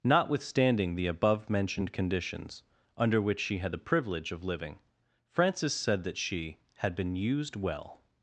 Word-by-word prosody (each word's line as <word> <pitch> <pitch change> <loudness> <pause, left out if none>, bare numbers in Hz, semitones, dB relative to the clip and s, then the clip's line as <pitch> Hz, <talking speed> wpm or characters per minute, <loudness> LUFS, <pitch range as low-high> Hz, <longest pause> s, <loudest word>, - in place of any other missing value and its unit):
Notwithstanding 130 - +4
the 90 0 -1
above 105 +5 +2
mentioned 100 -2 -1
conditions, 90 -2 -3 0.3
under 110 -1 +4
which 100 0 0
she 100 -2 -1
had 95 -1 -4
the 85 - -4
privilege 90 - -1
of 85 +1 -8
living, 85 -5 -5 0.5
Frances 175 -4 +2
said 105 -10 +1
that - - -5
she 80 -2 -3 0.2
"had - - -2
been 90 -1 -2
used 130 +7 -1
well." 95 -4 -5
100 Hz, 155 wpm, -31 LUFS, 90-130 Hz, 0.5 s, Notwithstanding